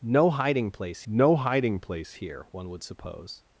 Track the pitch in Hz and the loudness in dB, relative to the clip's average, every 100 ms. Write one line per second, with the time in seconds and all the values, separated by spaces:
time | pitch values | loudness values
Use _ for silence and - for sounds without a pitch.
0 | 117 131 170 139 135 135 107 - 90 85 | 2 4 4 2 0 0 -2 -6 -10 -8
1 | - 110 139 165 131 135 123 95 - 85 | -2 4 6 6 2 0 0 -2 -4 -8
2 | 78 - 90 69 - 92 90 87 - 76 | -8 -10 -10 -10 -12 -12 -10 -10 -12 -12
3 | - 73 92 - _ _ | -12 -12 -14 -18 _ _